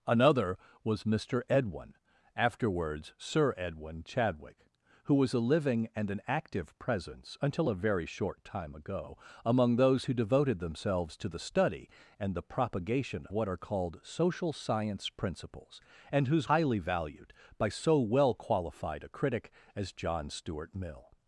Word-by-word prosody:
Another 120 - +6 0.3
was 110 -4 -1
Mister 110 +4 +1
Edwin 120 -9 +1 0.4
(afterwards 90 -10 0
Sir 150 -6 +2
Edwin) 80 -2 -8
Chadwick, 100 - -3 0.4
who 145 - +5
was 135 -2 +4
a 120 - +4
living 125 -4 +3
and 105 -2 -3
an 100 +1 -4
active - - -3
presence, 65 +2 -5
until 145 +3 +1
a 115 - +2
very 95 -3 0
short - - -5
time 70 -1 -8
ago, 75 - -8 0.3
among 120 0 +5
those 130 0 +6
who 135 - 0
devoted 125 -2 +3
themselves 85 0 -3
to - - -5
the - - -9
study - - +1 0.3
and 100 -2 -3
the 85 -2 -6
propagation 115 +7 -2
what 110 -1 0
are 90 - -3
called 90 -4 -4
social 170 -1 0
science 105 -5 -2
principles, - - -8 0.3
and 140 -2 +4
whose 160 +1 +3
highly 150 -8 +5
valued 85 -4 -4 0.2
by - - +1
so 160 -2 +4
well 130 +3 +5
qualified - - -3
a - - -13
critic - - -2 0.2
as 100 -2 -6
John 80 -3 -3
Stuart - - -8
Mill. 85 -9 -10
110 Hz, 150 wpm, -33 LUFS, 90-130 Hz, 0.4 s, Another